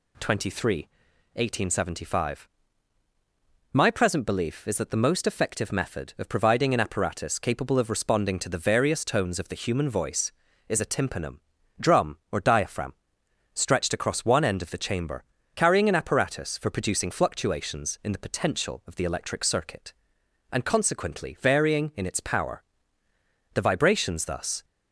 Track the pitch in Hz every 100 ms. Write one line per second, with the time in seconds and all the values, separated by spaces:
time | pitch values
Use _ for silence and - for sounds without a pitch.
0 | _ - - 104 98 - 120 85 - _
1 | _ _ _ - 117 - 95 - 87 82
2 | 85 92 76 67 - _ _ _ _ _
3 | _ _ _ _ _ _ _ 135 190 -
4 | 233 165 110 98 80 - - 104 110 110
5 | 123 185 214 - - - 110 98 82 -
6 | 69 - - 110 113 120 135 123 104 -
7 | 87 - 78 - - 120 131 131 110 107
8 | - 110 101 90 90 87 104 113 143 156
9 | - 107 90 87 - - - 120 147 104
10 | 71 - - _ _ _ _ 95 107 -
11 | 135 95 76 62 _ _ _ - 160 156
12 | 78 73 _ 104 123 113 90 - 69 _
13 | _ _ _ _ _ - - 131 - -
14 | 107 - 110 135 143 95 87 - - 92
15 | 82 65 _ _ _ - 165 190 208 175
16 | - 139 95 - 71 - 107 - 107 95
17 | 90 - 180 - 107 78 - 73 73 -
18 | 107 101 - - 170 - - 62 - 87
19 | 87 85 - - - 101 - - - _
20 | _ _ _ _ _ 131 - 220 208 -
21 | 87 73 67 71 131 139 156 151 151 -
22 | 92 - - 110 69 - _ _ _ _
23 | _ _ _ _ _ - 101 95 156 208
24 | - 82 - 69 - - _ _ _